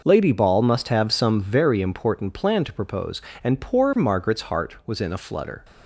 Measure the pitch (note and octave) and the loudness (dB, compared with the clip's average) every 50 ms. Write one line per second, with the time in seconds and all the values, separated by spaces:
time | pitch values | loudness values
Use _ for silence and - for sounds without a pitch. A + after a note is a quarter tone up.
0 | - - G3 A3 G3+ E3 A2+ G#2 G#2+ F#2+ F#2 G#2 A#2+ A#2+ A#2 A#2+ - - A#2+ A2 | 6 6 6 6 6 4 2 4 4 4 4 4 4 2 2 0 0 0 0 2
1 | A2 A2 - - B2 A2+ A2 G#2+ F#2+ G2 G#2 C3+ E3+ D3+ A#2+ G2+ F#2+ F#2 F#2 - | 2 0 0 0 2 2 2 0 -2 0 0 2 2 2 2 2 0 -2 -4 -2
2 | - A2+ G2+ - G#2+ F#2+ - - - G3 A3+ G#3 D3 - - - G#2 - - F#2+ | -2 -2 -2 -2 -4 -8 -6 -2 -2 0 0 0 -2 -4 -6 -8 -8 -6 -6 -6
3 | F2+ E2 - - - - - - - B2 C3 - - - - B3 C4 C#4 C#4 B3 | -6 -6 -8 -12 -14 -16 -20 -6 -2 -2 -2 -2 -2 0 2 2 2 2 2 0
4 | D#3 A2 F#2+ F#2 F2+ A2 A2 - - - - E2 E2 - - - _ - A2 - | 2 2 0 0 0 -2 -2 -2 -4 -4 -4 -4 -4 -6 -10 -14 _ -10 -6 -4
5 | G2+ E2 F2 - - - F#2+ D#2+ C2+ - - - - - - - - | -4 -4 -4 -8 -8 -8 -8 -8 -8 -8 -12 -14 -18 -20 -20 -20 -20